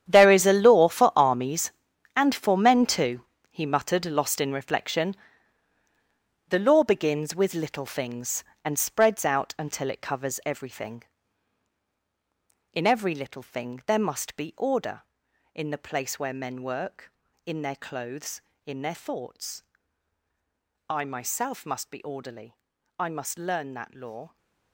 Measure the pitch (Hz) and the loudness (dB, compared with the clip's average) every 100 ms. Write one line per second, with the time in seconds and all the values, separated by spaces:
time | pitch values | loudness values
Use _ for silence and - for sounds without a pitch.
0 | - 202 202 190 190 196 220 208 170 - | 6 8 10 8 6 6 8 8 6 6
1 | 247 - 135 123 127 165 - _ _ _ | 4 6 4 4 -2 -4 -6 _ _ _
2 | _ 247 277 - - 190 226 247 240 - | _ 0 2 2 0 4 6 6 4 2
3 | 131 120 _ _ _ - 151 143 - 180 | -2 -2 _ _ _ -6 -2 -2 0 -2
4 | 175 147 143 - 139 135 - 151 - - | 0 -2 -2 -2 -2 -4 -2 -4 -2 -2
5 | 170 196 - _ _ _ _ _ _ _ | -2 -4 -16 _ _ _ _ _ _ _
6 | _ _ _ _ _ 185 214 311 294 202 | _ _ _ _ _ 0 6 6 6 2
7 | 156 147 151 165 190 170 156 - 135 - | 2 0 -4 -2 -2 0 -6 -8 -8 -6
8 | 123 120 123 - - _ 156 147 - - | -6 -6 -6 -8 -10 _ -6 -4 -2 4
9 | 220 208 156 139 - - 151 - 135 - | 4 4 0 0 -2 -8 -8 -6 -6 -6
10 | - 135 135 - 147 143 131 - 107 117 | -8 -6 -4 -6 -8 -8 -10 -10 -12 -12
11 | _ _ _ _ _ _ _ _ _ _ | _ _ _ _ _ _ _ _ _ _
12 | _ _ _ _ _ _ _ - 180 240 | _ _ _ _ _ _ _ -2 0 2
13 | 190 147 135 135 123 127 120 123 - 214 | -2 -4 -8 -12 -10 -10 -10 -8 -2 0
14 | 196 135 - - 151 - 262 269 107 - | 0 -4 -10 -10 -10 -4 -2 -2 -4 -12
15 | _ _ _ _ _ - 151 143 - 147 | _ _ _ _ _ -8 -6 -8 -6 -6
16 | 135 - 139 131 127 127 127 127 185 - | -6 -8 -8 -6 -10 -10 -8 -6 -8 -12
17 | - _ _ _ - 160 143 139 - 131 | -20 _ _ _ -10 -6 -6 -8 -10 -10
18 | 120 143 - - _ _ - 135 139 - | -8 -10 -12 -14 _ _ -12 -8 -8 -8
19 | - 214 123 _ - - _ _ _ _ | -8 -8 -10 _ -14 -14 _ _ _ _
20 | _ _ _ _ _ _ _ _ - 151 | _ _ _ _ _ _ _ _ -6 -4
21 | 143 127 123 - 254 254 156 131 - - | -4 -6 -8 -6 -6 -6 -8 -8 -8 -12
22 | - 139 127 117 113 _ _ _ _ - | -10 -10 -12 -18 -20 _ _ _ _ -8
23 | 170 156 135 - 175 175 139 127 - 131 | -6 -6 -8 -8 -4 -4 -6 -12 -14 -14
24 | 123 110 160 _ _ _ _ | -14 -14 -16 _ _ _ _